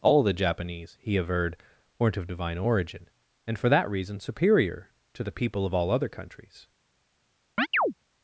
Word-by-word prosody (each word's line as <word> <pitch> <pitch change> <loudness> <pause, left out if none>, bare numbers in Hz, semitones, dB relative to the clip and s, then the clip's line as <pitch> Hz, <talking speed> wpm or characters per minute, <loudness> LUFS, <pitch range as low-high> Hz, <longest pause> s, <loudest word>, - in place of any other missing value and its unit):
All 150 -1 +7
the 100 - +3
Japanese, 85 -2 -3
he 105 - -2
averred, 90 -2 -1 0.4
weren't 110 -4 +3
of 90 -3 -5
divine 85 -1 -5
origin, 95 -3 -1 0.4
and 115 -1 -3
for 120 - +2
that - - +5
reason 100 0 -4
superior 165 - +2 0.2
to - - -6
the - - -6
people 105 -5 -2
of 95 - -4
all 90 -1 +1
other - - +1
countries. - - -16
95 Hz, 155 wpm, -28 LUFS, 85-110 Hz, 0.4 s, All